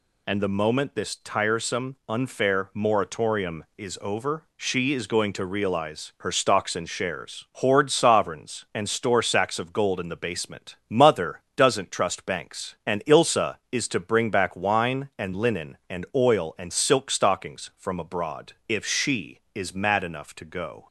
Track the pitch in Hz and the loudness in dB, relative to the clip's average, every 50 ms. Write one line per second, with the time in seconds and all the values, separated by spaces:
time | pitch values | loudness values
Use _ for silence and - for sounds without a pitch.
0 | _ _ _ _ _ - 98 101 101 98 98 101 104 110 120 135 139 127 _ 110 | _ _ _ _ _ -4 -2 -2 -2 -2 0 0 2 2 2 0 -2 -2 _ -6
1 | 98 - - _ _ - - 113 104 107 113 117 - - 127 120 127 131 135 _ | -6 -6 -8 _ _ -6 -2 0 0 0 0 -2 -2 -4 -4 -4 -6 -8 -12 _
2 | _ - 110 117 131 127 - - 110 101 98 95 95 - _ 104 104 107 107 101 | _ -6 -4 -4 -4 -4 -2 0 0 2 2 0 -2 -4 _ -2 0 2 2 2
3 | 95 - - - 117 110 107 104 95 87 82 78 78 _ _ - 107 92 85 - | 0 -2 -2 -2 0 0 0 -2 -2 -4 -6 -8 -12 _ _ -14 -12 -12 -12 -8
4 | - 101 101 113 123 143 156 160 _ _ _ _ - - - 131 127 135 147 127 | -6 -6 -6 -4 -4 -6 -6 -6 _ _ _ _ -6 -2 -2 0 0 0 -2 -4
5 | 107 - 113 110 107 101 92 - 98 90 98 104 101 95 90 82 80 78 78 - | -4 0 2 2 2 0 -2 -4 -6 -4 -4 -2 -2 0 0 -2 -4 -6 -10 -12
6 | - - _ _ - 95 - - - - 101 95 - - - 90 85 - - - | -16 -16 _ _ -6 -4 -4 0 4 4 4 4 4 0 -6 -6 -6 -6 -6 -4
7 | 101 87 78 65 58 - - - - _ _ - - 127 135 139 147 131 - - | -4 -4 -4 -8 -12 -14 -16 -18 -18 _ _ 0 2 6 6 6 4 4 0 4
8 | - 123 113 104 92 85 80 71 53 - - - - _ _ 113 104 - - - | 6 8 8 6 4 2 -8 -12 -14 -16 -18 -18 -18 _ _ -6 -4 -4 -6 -2
9 | - 127 120 117 107 - - 104 92 - - - 90 82 - 113 104 98 92 90 | 0 2 2 2 2 2 2 2 0 0 -4 -10 -10 -6 -2 0 0 0 0 -2
10 | 87 85 82 - - 87 90 - - - 78 - _ - - _ _ _ 104 117 | -6 -8 -8 -8 -6 -6 -6 -6 -8 -10 -14 -20 _ -20 -20 _ _ _ 6 8
11 | 143 156 - - 87 78 - - _ _ _ - 135 131 113 104 90 _ - - | 8 8 8 6 -4 -4 -6 -10 _ _ _ 4 4 4 4 0 -8 _ -2 -2
12 | 98 87 - - _ - 95 85 65 _ - - - - - _ _ 120 107 104 | -2 -2 -2 -6 _ -4 -4 -4 -6 _ -14 -14 -14 -14 -16 _ _ -4 -4 -2
13 | - 151 147 170 160 - - 104 85 71 65 _ _ _ - 120 - - - 104 | 4 6 6 6 8 4 0 0 -2 -2 -4 _ _ _ -6 -4 -4 -2 -4 -4
14 | 87 - 113 113 117 110 95 101 95 87 - 87 87 98 107 110 117 127 131 135 | -2 2 0 2 2 2 2 2 2 0 -2 -4 0 2 2 2 2 0 -2 -4
15 | 139 139 _ - 107 95 95 95 110 123 110 85 78 69 65 _ _ _ 95 90 | -8 -10 _ -8 -8 -6 -4 0 0 0 0 -2 -8 -10 -16 _ _ _ -10 -10
16 | 87 - - 135 123 127 113 95 82 80 - - 90 87 - - - - 143 131 | -10 -2 0 2 4 4 4 2 0 -6 -8 -10 -12 -6 -4 -2 2 2 2 2
17 | 127 - - - 123 104 95 - - 78 67 - - - _ _ - 101 92 87 | 2 -4 -2 2 2 2 2 0 -4 -14 -14 -14 -18 -18 _ _ -6 -6 -6 -6
18 | 80 80 - 87 85 80 69 62 57 - - _ _ - 110 98 - - - - | -8 -6 -6 -6 -6 -6 -8 -12 -14 -18 -20 _ _ -4 -4 -4 -2 -4 -2 -2
19 | - 147 139 107 - 60 62 _ _ _ _ 107 95 85 90 95 101 104 104 98 | 0 -2 -2 -4 -6 -12 -18 _ _ _ _ -10 -10 -8 -6 -2 0 2 2 0
20 | 90 85 80 76 73 - - - 87 78 - 90 85 69 55 53 - _ | 0 -4 -10 -12 -14 -16 -18 -18 -18 -10 -8 -8 -8 -8 -10 -16 -20 _